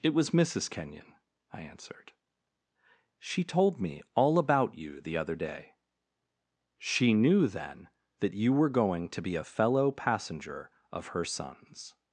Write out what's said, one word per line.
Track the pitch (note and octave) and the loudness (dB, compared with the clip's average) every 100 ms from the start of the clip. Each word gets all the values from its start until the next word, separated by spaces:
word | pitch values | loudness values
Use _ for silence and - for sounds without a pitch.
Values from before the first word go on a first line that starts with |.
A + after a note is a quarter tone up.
"It | D#3+ | 2
was | D#3 D3+ | 2 2
Missus | E3 E3 - - | 4 2 0 -6
Kenyon," | - D2 D2+ - _ _ _ _ | -8 -10 -14 -20 _ _ _ _
I | - | -14
answered. | D2+ D2 - - - _ _ _ _ _ _ _ _ _ _ _ | -14 -16 -18 -18 -18 _ _ _ _ _ _ _ _ _ _ _
"She | - - | -6 -4
told | F3 E3+ G3 D#3 | 0 2 2 2
me | F2+ C#2+ - | -6 -6 -4
all | - C#3 E3 | 2 4 4
about | D3 C#3 B2 | 4 2 2
you | - D#2 C#2+ | -4 -12 -10
the | D#2+ | -6
other | D#2+ D#2 | -4 -2
day." | D#2+ D#2+ D2+ - _ _ _ _ _ _ _ _ _ _ _ | -4 -6 -8 -16 _ _ _ _ _ _ _ _ _ _ _
"She | - - B2 | -6 2 4
knew, | G#2+ B2+ G3+ C#3+ | 6 6 4 2
then, | F#2 C#2+ C2 E2+ _ _ _ | -2 -10 -14 -20 _ _ _
that | G2+ | -4
you | G2 A#2 | 0 2
were | C3+ D3+ | 4 4
going | B2+ G#2 E2+ E2+ | 4 2 0 -4
to | - | -6
be | F2+ | -4
a | E2+ | -4
fellow | D2+ - A2+ C3+ C#3 | -4 0 2 4 0
passenger | C3+ - G#2+ - D#2+ D2 C#2+ C#2+ _ _ | 0 -2 -2 -4 -10 -10 -12 -14 _ _
of | - - | -12 -6
her | F2+ | -6
son's?" | E2 - C#2 - - - - _ _ | -4 -6 -10 -14 -20 -20 -20 _ _